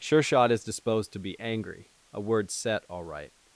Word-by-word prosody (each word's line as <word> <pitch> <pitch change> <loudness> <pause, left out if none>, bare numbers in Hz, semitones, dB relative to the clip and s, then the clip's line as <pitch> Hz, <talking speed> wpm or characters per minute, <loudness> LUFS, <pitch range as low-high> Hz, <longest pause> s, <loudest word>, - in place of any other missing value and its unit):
Sure 155 0 +5
shot 120 -3 +6
is 115 - +2
disposed 110 -1 -2
to 100 - -9
be 95 -1 -9
angry, 115 -2 -6 0.2
a - - -9
word 105 -2 0
set - - -1
all 90 0 -9
right. 85 - -12
110 Hz, 205 wpm, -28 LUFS, 100-115 Hz, 0.2 s, shot